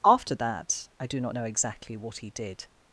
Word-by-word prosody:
After 250 Hz, -, +9 dB
that 115 Hz, -2 st, 0 dB
I 130 Hz, -, -3 dB
do 135 Hz, +2 st, -2 dB
not 125 Hz, -1 st, -2 dB
know 120 Hz, -1 st, -2 dB
exactly 110 Hz, +1 st, 0 dB
what 115 Hz, -1 st, -8 dB
he 110 Hz, -, -9 dB
did. 100 Hz, -4 st, -7 dB
115 Hz, 205 wpm, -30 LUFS, 110-120 Hz, -, After